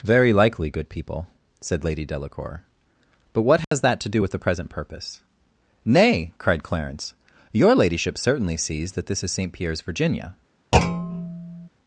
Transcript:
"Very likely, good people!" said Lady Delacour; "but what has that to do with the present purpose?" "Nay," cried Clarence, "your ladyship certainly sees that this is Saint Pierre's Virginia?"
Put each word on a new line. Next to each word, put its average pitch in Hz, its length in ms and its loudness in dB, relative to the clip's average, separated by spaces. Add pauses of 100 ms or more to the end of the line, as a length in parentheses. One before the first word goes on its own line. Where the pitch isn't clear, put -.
"Very 120 300 6
likely, 98 380 4
good 76 180 -6
people!" 80 380 -8 (340)
said 80 220 -4
Lady 78 220 -2
Delacour; 71 580 -10 (720)
"but 110 100 2
what 143 160 6
has 156 220 -2
that 120 180 2
to 113 100 -6
do 104 140 2
with 95 100 0
the - 80 -6
present 85 300 -2
purpose?" - 500 -12 (680)
"Nay," 113 540 4
cried 85 240 2
Clarence, 76 520 -6 (360)
"your 175 240 4
ladyship 85 420 2
certainly 107 400 0
sees 80 360 -4
that 90 140 -4
this 98 180 -4
is 90 80 -4
Saint 92 180 -4
Pierre's 82 300 -4
Virginia?" 95 560 -4 (1500)